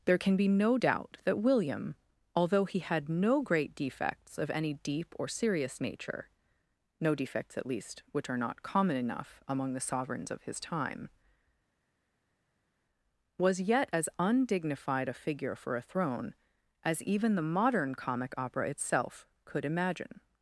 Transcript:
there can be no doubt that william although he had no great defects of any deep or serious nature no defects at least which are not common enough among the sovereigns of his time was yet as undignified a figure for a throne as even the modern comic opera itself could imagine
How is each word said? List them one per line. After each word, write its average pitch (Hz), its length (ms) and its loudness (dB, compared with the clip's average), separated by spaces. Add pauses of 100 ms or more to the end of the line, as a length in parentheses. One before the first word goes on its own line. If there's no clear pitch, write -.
there 180 120 8
can 196 180 4
be 196 120 4
no 202 300 4
doubt 156 500 0
that 190 160 2
william 170 560 2 (380)
although 175 320 4
he 196 120 -4
had 156 300 0
no 208 340 2
great 165 320 0
defects - 640 -4
of 151 120 -2
any 156 240 -2
deep 147 440 -6
or 139 80 -4
serious 175 540 -2
nature - 500 -6 (720)
no 156 140 2
defects 131 440 -4
at - 80 -6
least - 360 -6 (100)
which 143 180 -4
are 123 80 0
not 117 240 -4
common 190 340 2
enough 120 520 -4
among 135 260 -2
the 127 60 -4
sovereigns 123 500 -4
of - 120 -8
his - 180 -10
time - 500 -4 (2250)
was 185 220 4
yet 226 300 2
as 165 180 0 (100)
undignified 170 880 2
a 123 40 -6
figure 135 420 -4
for 131 200 -4
a 120 60 -2
throne 135 540 -2 (480)
as 160 200 0
even 208 320 2
the 180 60 2
modern 165 540 2
comic 127 420 -4
opera 127 320 -2
itself - 580 -2 (180)
could 143 200 -4
imagine 175 560 -2 (220)